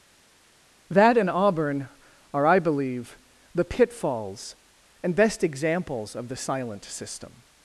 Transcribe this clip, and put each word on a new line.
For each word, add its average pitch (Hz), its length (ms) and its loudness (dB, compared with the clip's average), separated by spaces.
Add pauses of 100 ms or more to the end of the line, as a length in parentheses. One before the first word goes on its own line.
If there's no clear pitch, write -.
(880)
That, 220 280 6
and 190 120 2
Auburn, 151 600 0 (420)
are, 143 140 2
I 180 140 6
believe, 135 580 -2 (360)
the 170 120 0
pitfalls 127 920 -2 (460)
and 175 140 -2
best 208 280 2
examples 151 720 -4
of 120 120 -10
the 127 80 -8
silent 123 500 -6
system. - 580 -16 (200)